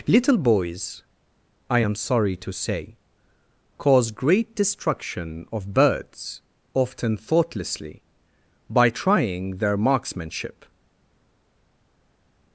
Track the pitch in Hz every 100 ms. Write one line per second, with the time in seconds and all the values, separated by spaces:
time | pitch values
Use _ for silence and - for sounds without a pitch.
0 | - 214 254 240 123 104 87 90 - -
1 | _ _ _ _ _ _ _ 120 107 104
2 | - 123 101 92 - - - 92 82 -
3 | _ _ _ _ _ _ _ - 143 131
4 | 117 107 131 202 226 - 196 - - 135
5 | - - 82 80 - 110 98 98 143 78
6 | - - - - _ _ _ 135 123 -
7 | 113 107 - 160 - 104 87 - 78 -
8 | _ _ _ _ _ _ _ 117 120 -
9 | 185 196 113 90 95 95 104 101 117 135
10 | - - 82 - - _ - _ _ _
11 | _ _ _ _ _ _ _ _ _ _
12 | _ _ _ _ _